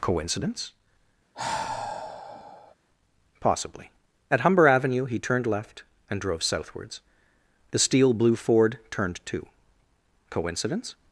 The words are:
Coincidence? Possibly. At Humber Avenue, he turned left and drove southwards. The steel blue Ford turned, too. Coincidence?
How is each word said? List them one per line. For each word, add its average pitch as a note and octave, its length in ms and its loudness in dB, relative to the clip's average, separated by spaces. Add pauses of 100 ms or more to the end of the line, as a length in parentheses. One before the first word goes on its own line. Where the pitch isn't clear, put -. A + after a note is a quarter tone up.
Coincidence? F#2 720 -4 (2750)
Possibly. - 520 -2 (380)
At C3 120 2
Humber F3 260 6
Avenue, C3 380 2
he A#2+ 140 -6
turned B2 260 -2
left G#2 380 -6 (260)
and G2+ 100 -4
drove F2+ 240 -4
southwards. - 560 -6 (720)
The A#2+ 80 -2
steel C3 340 6
blue A#2 240 4
Ford A2+ 440 4 (100)
turned, F2+ 340 -4
too. - 220 -8 (840)
Coincidence? G#2 680 -4 (160)